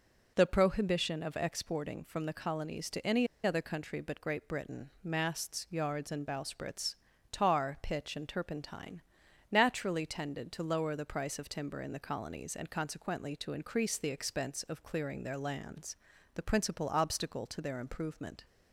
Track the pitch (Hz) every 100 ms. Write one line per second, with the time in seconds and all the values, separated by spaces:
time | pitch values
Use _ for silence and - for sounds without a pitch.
0 | _ _ _ - 180 196 190 202 196 175
1 | - 160 165 151 165 - - 160 147 -
2 | 156 165 156 156 175 156 156 170 160 -
3 | - 226 240 _ 202 165 - 156 151 147
4 | 151 147 160 151 _ 151 - 123 135 -
5 | 170 160 165 160 - - - 160 151 147
6 | 143 147 143 139 147 - - - - -
7 | _ _ _ - 196 156 135 143 - 151
8 | - 147 151 185 - 151 147 - - 170
9 | _ _ - - _ 208 247 - 196 170
10 | 156 - 147 143 120 - 160 160 156 151
11 | 151 151 139 - 143 - 143 143 135 139
12 | - 135 82 78 - - - - 151 -
13 | - 170 143 147 - 143 - 233 220 -
14 | 151 135 - - 131 - - 160 - 165
15 | 143 135 123 139 139 139 - - - -
16 | - - _ - - 214 - - 151 156
17 | 160 - 156 135 117 - 151 127 127 -
18 | 160 - 104 - - _ _